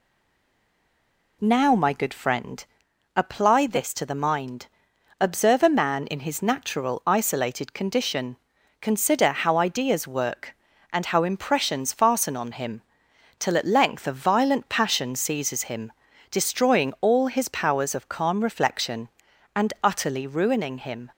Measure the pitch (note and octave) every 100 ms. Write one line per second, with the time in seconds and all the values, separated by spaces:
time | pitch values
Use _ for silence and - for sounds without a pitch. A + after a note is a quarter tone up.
0 | _ _ _ _ _ _ _ _ _ _
1 | _ _ _ _ G#3+ A#3+ C#4+ A#3 C#3+ C#3+
2 | C3+ - C#3 B2 - - - _ _ _
3 | _ - - - G#3 B3 C#4+ - - -
4 | C#3 C#3+ D3 D3+ C3 B2 - _ _ _
5 | _ _ F#3+ F3 G#3+ B3 E4 C#4 C#3+ C#3
6 | C#3+ C#3+ D3+ D3 G3 C4+ - - C3 B2
7 | - G3+ - C#3+ B2 - C3+ - G3 A#3+
8 | - C#3 B2+ B2+ _ _ _ _ - G#3+
9 | - D4+ D#3 C3+ E3+ E3 F3+ A#3+ C4+ F3+
10 | - C3 B2 - - _ _ _ _ F3
11 | F3 E3+ E3+ F#3+ - F#3 - C#3+ C3 -
12 | F#3+ A#3 - C3 A#2+ A#2 A#2+ A2 _ _
13 | _ _ _ _ - E3+ - A#3+ A3 -
14 | - C3 F#3 G#3 C#4 C#4 - - A3 -
15 | B2+ B2+ - D3+ C#3+ B2+ - A2+ A2 _
16 | _ _ _ G3 - - B3+ A3+ C3+ -
17 | G#3 B3 C4 C4+ B3+ - D#3+ C#3 C#3 C3
18 | _ - E3 G3 A3+ - B2+ - - A2+
19 | A#2 _ _ _ _ G#3 G#3 - G3+ -
20 | D#3+ C3 C3+ D3 G#3 B3+ D3 C3 C#3 A#2
21 | B2